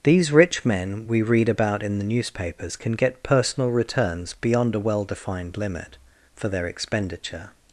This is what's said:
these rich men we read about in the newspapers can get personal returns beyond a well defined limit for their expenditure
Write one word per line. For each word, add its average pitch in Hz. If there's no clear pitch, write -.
these 160
rich 151
men 101
we 113
read 113
about 104
in 101
the 101
newspapers 101
can 117
get 127
personal 127
returns 104
beyond 120
a -
well 104
defined 92
limit 98
for -
their 92
expenditure 87